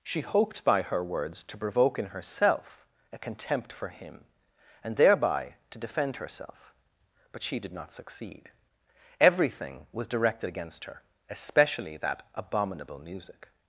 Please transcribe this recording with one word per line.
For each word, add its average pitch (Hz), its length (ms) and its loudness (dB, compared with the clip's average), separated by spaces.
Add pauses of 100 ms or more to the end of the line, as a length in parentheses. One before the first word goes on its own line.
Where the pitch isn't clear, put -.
She - 180 -4
hoped - 420 0
by 104 180 6
her 90 220 -2
words 85 400 -4
to - 140 -14
provoke 120 420 2
in 104 80 -4
herself - 800 0 (280)
a - 40 -14
contempt - 540 -4
for - 180 -8
him, 82 360 -16 (580)
and 113 120 -4
thereby 117 600 4 (140)
to - 100 -14
defend 135 380 -2
herself. - 560 -12 (580)
But - 120 -10
she 127 160 -4
did 95 140 -8
not 87 200 -10
succeed. - 580 -12 (680)
Everything 139 720 4
was 113 160 -6
directed 113 420 2
against 87 380 -8
her, - 160 -14 (280)
especially 104 680 0
that 71 260 -4 (120)
abominable 92 640 -4
music. 87 500 -12 (200)